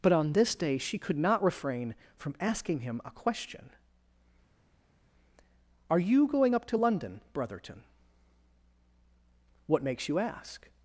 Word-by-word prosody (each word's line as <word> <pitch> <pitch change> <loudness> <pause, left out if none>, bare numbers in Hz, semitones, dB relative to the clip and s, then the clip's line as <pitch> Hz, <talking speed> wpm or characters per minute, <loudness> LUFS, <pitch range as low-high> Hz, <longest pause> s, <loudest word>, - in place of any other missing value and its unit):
But 185 -2 +7
on 155 -3 +3
this 220 +2 +5
day 145 -6 0
she 135 - -3
could 170 - -3
not 200 +7 +3
refrain 125 -10 -1 0.2
from 145 -3 -8
asking 190 -6 -1
him 120 -1 -6
a - - -12
question. 235 0 -5 2.2
"Are 165 - +4
you 255 +11 +5
going 270 -4 +4
up 235 0 +1
to 225 - +1
London, 195 - 0
Brotherton?" - - -8 1.8
"What - - +2
makes 130 -3 -3
you - - 0
ask?" - - -6
180 Hz, 135 wpm, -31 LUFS, 140-230 Hz, 2.2 s, But